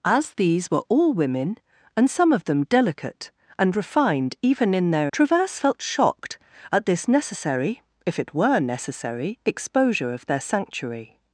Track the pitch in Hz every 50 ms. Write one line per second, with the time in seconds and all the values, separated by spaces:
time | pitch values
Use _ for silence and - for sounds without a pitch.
0 | - 175 208 262 302 - _ - 196 170 165 180 180 - - 143 - _ 220 285
1 | 349 320 254 175 151 131 127 131 131 170 220 _ _ _ _ _ _ _ _ 220
2 | 240 269 - - 359 330 294 190 - - 147 143 143 _ 233 254 254 185 147 -
3 | - - - _ - - _ _ _ _ - - 190 185 180 214 190 - - 302
4 | 285 214 151 135 131 131 - _ - 247 269 - 240 196 190 185 180 175 165 151
5 | 151 143 - - - - 330 339 381 381 - - - 277 262 _ - - - -
6 | 240 - - _ - - - _ _ _ _ - - - - 202 202 - 180 170
7 | - - 240 294 294 - 202 - - 156 135 127 131 185 240 - _ _ _ _
8 | _ 180 - - 135 - - 147 196 262 277 202 139 123 123 123 - - 131 -
9 | - 120 117 120 135 190 233 _ _ 220 - - - - - 262 262 254 214 -
10 | 135 123 120 123 - - 147 139 - - - 202 196 - - - - 120 117 113
11 | 110 _ _ _ _ _